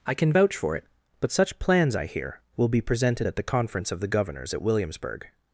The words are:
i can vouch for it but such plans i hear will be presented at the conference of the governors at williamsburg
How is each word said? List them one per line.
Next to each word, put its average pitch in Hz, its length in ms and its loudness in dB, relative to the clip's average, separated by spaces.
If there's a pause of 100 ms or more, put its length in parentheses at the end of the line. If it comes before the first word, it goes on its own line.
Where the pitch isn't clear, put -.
i 135 80 -2
can 156 200 2
vouch 190 240 4
for 78 200 -2
it - 100 -8 (340)
but 135 120 -2
such - 280 0
plans 170 360 4
i 78 120 -2
hear - 360 -8 (140)
will 120 120 2
be 117 140 2
presented 117 460 0
at - 120 -2
the 104 60 -2
conference 113 480 -2
of 87 100 -6
the 104 60 -2
governors 87 460 -2
at - 80 -4
williamsburg 90 680 -2 (260)